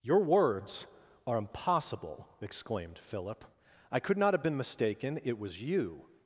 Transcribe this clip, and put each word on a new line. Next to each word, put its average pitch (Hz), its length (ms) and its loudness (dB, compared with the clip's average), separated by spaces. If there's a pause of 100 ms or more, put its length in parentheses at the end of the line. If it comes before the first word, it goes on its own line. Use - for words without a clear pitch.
"Your 170 200 4
words 147 640 2 (400)
are 120 100 0
impossible!" 110 920 -2 (120)
exclaimed 90 560 -6
Philip. 101 480 -8 (460)
"I 127 80 2
could 196 180 0
not 202 160 6
have 175 80 2
been 156 160 0
mistaken. 127 680 0
It 120 140 -2
was 98 240 -8
you." 117 500 -2 (140)